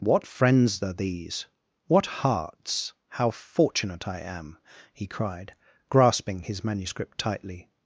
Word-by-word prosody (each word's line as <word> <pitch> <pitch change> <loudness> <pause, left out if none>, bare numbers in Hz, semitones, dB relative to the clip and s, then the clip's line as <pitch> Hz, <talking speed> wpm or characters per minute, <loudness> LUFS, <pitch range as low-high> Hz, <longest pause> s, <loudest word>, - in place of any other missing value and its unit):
"What - - +3
friends 125 -6 +4
are 95 -2 -3
these! 90 -2 -5 0.4
What - - +3
hearts! - - -1 0.3
How - - +4
fortunate 90 -4 0
I 90 - -6
am!" 80 -4 -11 0.4
he 105 - -8
cried, 100 -2 -7 0.4
grasping 115 -7 +5
his 100 +2 -7
manuscript 100 -5 -5
tightly. 90 -2 -5
95 Hz, 120 wpm, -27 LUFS, 90-105 Hz, 0.4 s, grasping